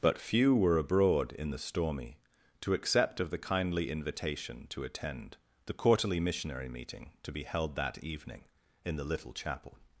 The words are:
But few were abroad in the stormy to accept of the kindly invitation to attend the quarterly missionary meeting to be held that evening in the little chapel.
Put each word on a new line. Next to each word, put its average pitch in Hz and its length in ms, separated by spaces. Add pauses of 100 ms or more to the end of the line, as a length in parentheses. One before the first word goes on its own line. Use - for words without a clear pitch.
But 80 160
few 131 380
were 90 240
abroad 80 540
in 76 180
the 67 80
stormy 71 580 (440)
to 98 120
accept - 460
of 90 100
the 85 80
kindly 90 540
invitation 73 800
to - 140
attend 64 540 (300)
the - 60
quarterly 107 460
missionary 73 500
meeting 60 420 (100)
to - 100
be 71 120
held 80 320
that 69 280
evening 73 420 (380)
in 82 120
the 73 100
little 76 280
chapel. - 440 (240)